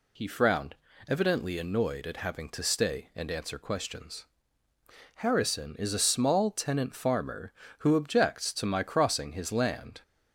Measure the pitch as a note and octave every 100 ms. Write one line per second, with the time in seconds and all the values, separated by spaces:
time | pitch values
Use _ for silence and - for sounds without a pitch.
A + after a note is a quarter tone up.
0 | _ - G#2 - A#2+ E2 C#2+ - _ -
1 | - D3 F#3 F3 F#2 E2+ E2+ G#2+ F#2+ C#2
2 | E2 - F2+ E2+ D#2 - E2+ - G2+ C2+
3 | - - E2 D#2+ - C#2+ - G2 - D2
4 | D2 - - _ _ _ _ _ _ -
5 | - - A3+ A#3 - - D2 - G#2 G2+
6 | - - C3 F3 G#3+ - - C#3 C3 -
7 | - A#2+ C#2 - - _ - - D3 D#3
8 | D3+ A#3 G3+ - - - G#2 F#2+ F#2+ D#3+
9 | D3 - D2 F2 E2+ A2 B2 C#2+ - -
10 | _ _ _